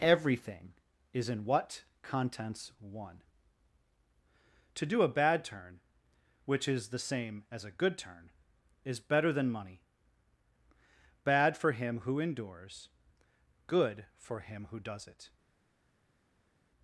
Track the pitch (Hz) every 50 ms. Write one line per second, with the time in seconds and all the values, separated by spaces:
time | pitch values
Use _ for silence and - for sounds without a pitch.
0 | 156 165 175 170 156 147 123 117 - - 98 87 87 90 - _ _ _ _ _
1 | _ _ - 127 117 113 120 107 104 110 135 160 - - - - - _ _ _
2 | - - - 131 127 123 - - 110 110 107 - - - _ _ 110 101 98 110
3 | 104 92 87 87 _ _ _ _ _ _ _ _ _ _ _ _ _ _ _ _
4 | _ _ _ _ _ _ _ _ _ _ _ _ _ _ _ - 160 151 214 240
5 | 190 131 110 147 143 156 165 160 - - 107 98 90 90 90 87 _ _ _ _
6 | _ _ _ _ _ _ _ _ _ 131 139 131 - 143 135 123 107 104 120 120
7 | - - 139 123 117 113 107 104 101 _ 120 110 98 104 95 - 170 190 185 -
8 | - 92 90 85 85 85 _ _ _ _ _ _ _ _ _ _ _ 135 127 113
9 | _ _ 151 151 156 170 156 147 135 127 117 107 101 92 92 - _ _ _ _
10 | _ _ _ _ _ _ _ _ _ _ _ _ _ _ _ _ _ _ _ _
11 | _ _ _ _ _ 139 139 143 143 160 156 - - 160 143 110 123 120 120 117
12 | - 127 135 147 160 170 147 123 110 95 92 85 92 95 - - - _ _ _
13 | _ _ _ _ _ _ _ _ _ _ _ _ _ - 160 185 151 113 104 104
14 | 104 _ _ _ - - 120 110 - - 110 101 107 - 110 110 95 110 104 110
15 | - - 90 _ - - _ _ _ _ _ _ _ _ _ _ _ _ _ _
16 | _ _ _ _ _ _ _ _ _ _ _ _ _ _ _ _